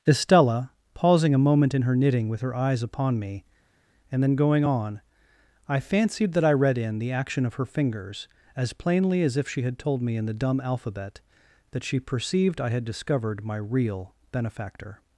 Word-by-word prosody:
Estella, 130 -4 +5 0.2
pausing 165 -4 +5
a 135 +1 +5
moment 145 -2 +4
in 130 - +2
her 125 +1 +1
knitting 125 -4 +2
with 110 0 -5
her 130 -1 -4
eyes 130 -1 0
upon 125 +1 -2
me, 100 -1 -9 0.7
and 130 0 0
then 135 +1 +3
going 150 +1 +3
on, 110 -7 -1 0.7
I 140 -1 0
fancied 205 - 0
that 170 -2 +3
I 155 - +6
read 135 -2 +3
in 110 -2 -3
the 120 +3 -4
action 130 +1 -2
of 120 - -5
her 130 0 -3
fingers, 110 -7 -5 0.3
as 125 -4 -4
plainly 180 0 +1
as 145 -2 0
if 145 - -2
she 135 - -4
had 125 0 -4
told 140 -4 -2
me 115 -2 -2
in 110 0 -3
the 110 - -5
dumb 130 +4 -1
alphabet, 110 -7 -7 0.5
that 125 - -6
she 130 +2 -2
perceived 165 +9 -1
I 120 - -2
had 120 0 -3
discovered 110 -3 -4
my 105 -1 -6
real 105 -4 -3 0.2
benefactor. 115 -4 -8
130 Hz, 190 wpm, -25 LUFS, 115-145 Hz, 0.7 s, I